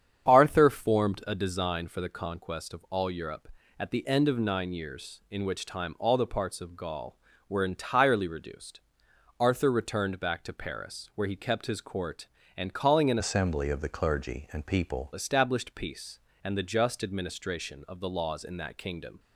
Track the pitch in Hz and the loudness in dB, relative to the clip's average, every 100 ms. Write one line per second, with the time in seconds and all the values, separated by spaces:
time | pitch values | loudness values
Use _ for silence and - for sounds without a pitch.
0 | _ _ - 127 147 - 147 - - 107 | _ _ 8 10 10 8 6 6 2 4
1 | 104 95 - 101 95 90 90 85 85 - | 4 0 -6 -4 -2 -2 -2 -2 -6 -6
2 | 90 - 85 85 - 82 - 90 _ 95 | -8 -6 -8 -8 -8 -8 -8 -14 _ -4
3 | 92 90 80 76 - - _ - 101 123 | -2 -4 -6 -8 -14 -20 _ -10 -4 -4
4 | - 135 147 123 107 95 90 87 78 65 | 2 2 4 2 0 0 -2 -6 -8 -10
5 | - - _ 101 98 90 - 92 87 - | -16 -18 _ -4 -2 -2 -6 -6 -6 -2
6 | 113 127 113 - 92 - 87 87 85 76 | 2 4 2 -2 -4 -6 -14 -10 -8 -8
7 | 60 _ _ _ _ 98 95 92 - 127 | -10 _ _ _ _ 0 0 -2 0 6
8 | 135 113 90 80 - - - - _ _ | 6 6 0 -6 -12 -16 -18 -20 _ _
9 | _ _ _ _ 123 123 139 120 - 107 | _ _ _ _ 2 4 4 2 0 -2
10 | 98 92 90 85 - - - 60 50 - | -2 -2 -4 -4 -8 -10 -8 -8 -10 -14
11 | - - 98 95 - 113 - 104 - 98 | -12 -4 -4 -2 -2 -2 -2 -6 -4 -6
12 | 85 - - _ _ - 92 - 139 156 | -4 -8 -18 _ _ -8 -8 0 4 6
13 | 143 113 98 101 92 76 71 69 76 - | 4 2 2 2 2 2 0 -2 -4 0
14 | 82 76 64 62 76 - - 95 82 64 | 0 0 -2 -10 -8 -10 0 0 0 -4
15 | 67 98 - 135 127 123 - - 82 67 | -6 -10 -2 2 2 0 -6 -10 -10 -10
16 | - - _ _ 98 98 92 110 120 - | -16 -18 _ _ -4 -4 0 2 2 0
17 | 101 98 90 - 95 85 - 69 - 90 | -4 -4 -4 -6 -6 -6 -8 -12 -14 -8
18 | 92 90 82 76 - 90 76 - 101 85 | -4 -2 -2 -4 -8 -8 -8 -8 -8 -8
19 | 69 - _ | -10 -16 _